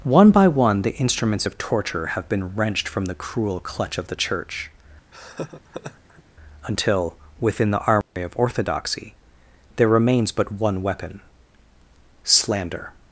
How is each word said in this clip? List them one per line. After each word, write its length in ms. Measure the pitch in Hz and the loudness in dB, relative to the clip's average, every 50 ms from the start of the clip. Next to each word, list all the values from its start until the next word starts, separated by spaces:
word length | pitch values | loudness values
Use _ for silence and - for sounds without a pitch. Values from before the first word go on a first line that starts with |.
| - | 0
One 280 | 135 127 165 208 214 | 6 8 10 10 10
by 160 | - 202 196 | 10 8 6
one 340 | 185 147 135 127 110 101 101 | 6 6 4 4 4 4 2
the 140 | 95 113 - | 0 -2 -2
instruments 500 | - 131 123 - - 120 107 107 95 - | -2 -2 -2 0 0 0 -2 -2 -2 -4
of 140 | 98 - | -6 -6
torture 500 | - - - 123 107 101 - - 85 80 | -8 -6 -2 -2 -2 -2 -4 -6 -6 -6
have 180 | 80 - 95 87 - | -4 -6 -8 -4 -4
been 260 | 107 98 95 90 95 | -4 -4 -4 -4 -2
wrenched 320 | 107 107 110 101 - - | -2 -2 0 -2 -4 -6
from 160 | - - 104 95 | -4 -4 -4 -4
the 100 | 87 90 | -4 -6
cruel 460 | - - - - 123 110 101 92 87 | -8 -10 -8 -4 -2 -2 -2 -4 -6
clutch 380 | - - - - 104 85 - | -8 -10 -6 -6 -6 -4 -4
of 100 | - 87 | -8 -6
the 80 | - - | -8 -6
church, 560 | - - - 101 85 - - - - - - - - _ - - - _ _ - - - - - - 156 - - - - - - - - - - - _ _ - - _ _ _ - - - - - - | -6 -4 -4 -4 -6 -6 -10 -12 -12 -12 -14 -18 -20 _ -20 -20 -20 _ _ -20 -20 -20 -18 -12 -12 -12 -12 -12 -20 -20 -16 -16 -14 -14 -14 -18 -18 _ _ -20 -20 _ _ _ -20 -20 -20 -20 -14 -8
until 500 | - 107 - - 117 101 95 87 82 - - - - - - | -6 -6 -2 0 0 0 0 0 -4 -6 -12 -20 -20 -10 -2
within 300 | 120 110 - - 113 104 | -2 -2 0 0 0 0
the 120 | 101 104 | 0 0
armory 420 | - - 110 104 - _ _ 90 87 | 2 2 2 2 0 _ _ -8 -8
of 120 | 87 - | -6 -2
orthodoxy 760 | - 120 123 - - 98 - 80 76 - - - - - - - _ _ - _ _ - - - _ _ _ - | -2 -2 -2 0 -4 -2 -2 -4 -4 -6 -8 -8 -8 -10 -16 -20 _ _ -20 _ _ -20 -20 -20 _ _ _ 0
there 120 | - 120 | 2 4
remains 440 | 110 110 113 117 123 127 123 110 104 | 6 6 4 4 4 4 2 2 0
but 200 | - - 101 - | -2 -2 -4 -4
one 300 | 107 98 110 107 98 92 | -4 -2 -2 -2 -2 -2
weapon 400 | 95 98 90 - - 80 78 101 - - _ _ _ _ _ _ _ _ _ _ _ _ _ _ _ _ _ _ _ | -4 -4 -6 -6 -8 -12 -12 -16 -20 -20 _ _ _ _ _ _ _ _ _ _ _ _ _ _ _ _ _ _ _
Slander. 680 | - - - - - 104 101 90 85 - - - - - - _ _ | 0 0 0 0 -2 -4 -4 -4 -6 -8 -10 -12 -14 -20 -20 _ _